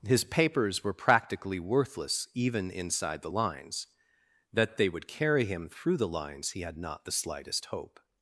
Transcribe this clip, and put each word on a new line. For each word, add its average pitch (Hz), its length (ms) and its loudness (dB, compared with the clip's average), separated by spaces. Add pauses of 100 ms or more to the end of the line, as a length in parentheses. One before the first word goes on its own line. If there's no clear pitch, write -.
His 117 200 4
papers 143 600 2
were 101 100 -2
practically 98 640 4
worthless 90 720 -2
even 117 380 0
inside 87 500 -4
the 80 80 -8
lines. 82 600 -4 (640)
That 113 260 2
they 101 120 4
would 82 180 -8
carry 151 380 2
him 85 240 -4
through 175 280 0
the 110 100 2
lines 73 440 -4
he 95 100 -8
had 80 160 -6
not 80 280 -8
the 92 80 -8
slightest - 540 -6
hope. - 340 -10 (220)